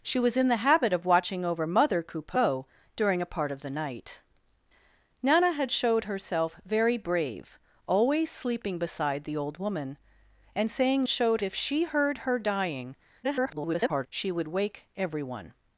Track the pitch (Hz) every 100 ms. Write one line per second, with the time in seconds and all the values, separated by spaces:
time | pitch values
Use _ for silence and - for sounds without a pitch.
0 | - 254 240 247 254 226 247 320 226 180
1 | 180 180 - 185 175 165 160 196 285 175
2 | 165 160 - - 208 135 139 _ _ -
3 | 208 180 175 - 147 139 139 143 151 120
4 | - - _ _ _ _ _ _ _ _
5 | _ _ 254 320 359 294 262 - 240 226
6 | 214 196 - 165 165 - 185 214 226 233
7 | 170 175 143 98 - - _ _ - 190
8 | 247 302 320 - 247 233 202 175 170 -
9 | 147 143 147 151 143 151 202 180 135 143
10 | _ _ _ _ _ - 220 - 262 269
11 | 254 - 233 226 208 - - 285 330 302
12 | 285 277 269 247 208 196 185 135 123 131
13 | _ _ 254 277 262 151 165 165 240 147
14 | 131 - 196 170 156 185 208 - _ -
15 | 185 151 131 120 80 _ _